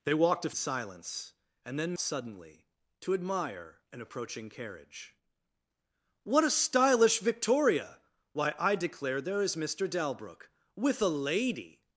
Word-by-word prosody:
They 145 - +1
walked 170 +2 +3
a 160 - -5
silence, 115 - -5 0.3
and 130 +4 -7
then 170 +3 -2
Suddenly 100 - -6 0.3
to 185 - -1
admire 185 -4 -5
an - - -13
approaching 110 -2 -9
carriage. 105 - -13 1.1
"What 295 +9 +4
a 305 - +3
stylish 255 -7 +6
Victoria! 235 +5 +1 0.3
Why, 150 0 0
I 205 - +2
declare 140 -7 -3
there 195 +7 -2
is 190 -4 0
Mister 155 +4 -3
Dalbrook, 155 -9 -6 0.3
with 255 +2 0
a 200 - +5
lady!" 160 - -2
175 Hz, 130 wpm, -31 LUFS, 140-225 Hz, 1.1 s, stylish